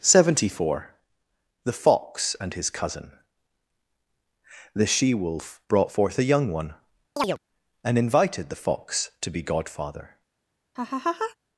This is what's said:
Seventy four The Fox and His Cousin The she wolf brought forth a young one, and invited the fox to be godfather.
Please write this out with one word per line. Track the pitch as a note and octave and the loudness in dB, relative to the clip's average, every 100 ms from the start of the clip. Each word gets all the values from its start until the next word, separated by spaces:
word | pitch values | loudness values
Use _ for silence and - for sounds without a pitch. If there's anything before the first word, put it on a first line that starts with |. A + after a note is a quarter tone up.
Seventy | - F#3+ E3+ D#3 G#2 - | 8 6 6 2 -2 -2
four | D#2+ C#2+ - _ _ _ _ _ _ _ | -2 -2 -8 _ _ _ _ _ _ _
The | B2 | -6
Fox | - D#3+ A2+ - - - - | 2 4 4 0 -8 -6 -6
and | F#2+ | -8
His | F2+ E2 | -6 -8
Cousin | - E2 - - _ _ _ _ _ _ _ _ _ _ _ _ _ _ - - | -4 -6 -6 -16 _ _ _ _ _ _ _ _ _ _ _ _ _ _ -20 -10
The | G2+ G#2+ | 0 0
she | - C3 | 2 2
wolf | A#2 F2 D#2+ - - _ | 0 -2 -6 -10 -18 _
brought | G2+ F#2 | 2 4
forth | - G2 - | 2 0 2
a | |
young | C3 C#3+ B2 | 2 2 2
one, | D#2+ D#2 - _ _ _ - C4 D#3 _ _ _ _ | -4 -8 -14 _ _ _ -4 -4 -4 _ _ _ _
and | - A#2+ | 0 0
invited | A#2 C#3+ F#3+ - D2+ | 4 2 2 -2 -10
the | D#2+ | -6
fox | - - - - - _ | -4 -4 -4 -8 -8 _
to | - | -8
be | E2 | -6
godfather. | D#2 D#2+ E2 - D2 - - _ _ _ _ _ _ - A#3+ C4+ E4 F4 A4+ - _ | -4 -4 -4 -10 -10 -10 -18 _ _ _ _ _ _ -12 -8 -4 -4 -4 -8 -8 _